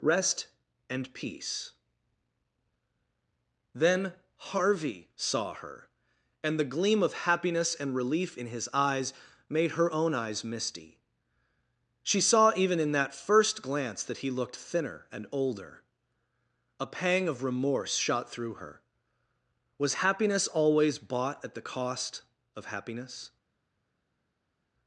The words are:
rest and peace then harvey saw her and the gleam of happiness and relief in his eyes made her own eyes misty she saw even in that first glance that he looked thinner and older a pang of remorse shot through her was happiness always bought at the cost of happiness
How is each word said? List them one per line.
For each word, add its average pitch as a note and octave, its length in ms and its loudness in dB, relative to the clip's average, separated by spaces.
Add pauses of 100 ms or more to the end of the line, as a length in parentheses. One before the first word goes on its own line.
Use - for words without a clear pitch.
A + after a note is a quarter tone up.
rest D#3+ 460 0 (420)
and C3 240 -4
peace - 600 -8 (2000)
then F3+ 380 2 (220)
harvey D#3+ 800 -2
saw G#2 380 -2
her - 360 -14 (540)
and D#3 160 0
the D3+ 60 2
gleam F#3+ 380 2
of D#3+ 100 2
happiness F3 640 2
and C#3 200 -2
relief C#3 400 0
in B2 120 -8
his A#2 260 -6
eyes C3+ 400 0 (340)
made D#3 240 0
her E3+ 200 2
own D#3+ 240 2
eyes A2 280 -4
misty G#2+ 540 -8 (1040)
she - 180 0
saw A3 360 6
even F3+ 240 2
in D3+ 140 0
that C#3 200 0
first - 480 4
glance C3 420 -4
that A#2+ 140 -6
he C3+ 140 -4
looked B2 240 -4
thinner C3+ 560 -4
and G#2+ 200 -8
older A2+ 520 -4 (960)
a - 80 -4
pang F3+ 400 0
of C3 160 -2
remorse B2+ 520 0
shot - 340 0
through A#2 260 -6
her D2+ 260 -16 (960)
was C#3 180 0
happiness G3 540 2
always D3+ 500 4
bought B2 460 -2
at A#2 120 -12
the A2 60 -8
cost - 600 -6 (340)
of G#2+ 100 -12
happiness A#2 680 -10 (1600)